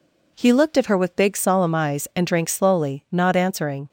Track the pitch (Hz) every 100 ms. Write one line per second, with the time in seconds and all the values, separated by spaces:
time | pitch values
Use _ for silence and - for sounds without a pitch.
0 | _ _ _ - 240 247 311 285 233 190
1 | 180 - 202 - 202 185 175 160 151 147
2 | - - 175 170 165 - 190 185 147 135
3 | _ 175 180 180 185 - 151 139 143